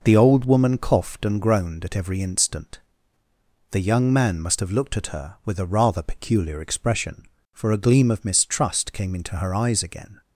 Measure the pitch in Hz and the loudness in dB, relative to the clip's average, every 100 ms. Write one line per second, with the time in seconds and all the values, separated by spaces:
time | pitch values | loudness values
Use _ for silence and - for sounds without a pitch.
0 | 113 110 131 135 127 131 127 127 - 101 | 6 6 8 6 4 2 2 0 0 0
1 | - - 107 104 110 107 87 82 85 104 | 0 -6 -4 0 2 2 0 -8 -6 -6
2 | 90 95 95 92 - 78 - - _ _ | -6 -6 -4 -2 -2 -4 -12 -20 _ _
3 | _ _ _ _ _ _ _ 98 92 117 | _ _ _ _ _ _ _ -2 2 2
4 | 127 131 120 85 85 - 92 110 139 107 | 4 2 2 -2 -4 -4 -2 -4 -2 -6
5 | - 76 71 - - 92 90 104 117 87 | -6 -10 -12 -10 -8 -6 -2 2 2 0
6 | - - - 110 80 76 78 - 120 110 | -6 -8 0 0 0 -8 -8 -4 -2 -2
7 | 82 - - _ _ - 107 107 117 131 | -6 -12 -20 _ _ -6 -2 2 4 4
8 | 123 110 104 - - - 110 - - - | 4 0 -2 -2 -2 -2 -2 -2 -6 -6
9 | 95 90 82 87 95 95 120 110 85 - | -6 -6 -8 -6 -4 -2 0 -2 -4 -12
10 | - 104 _ | -18 -20 _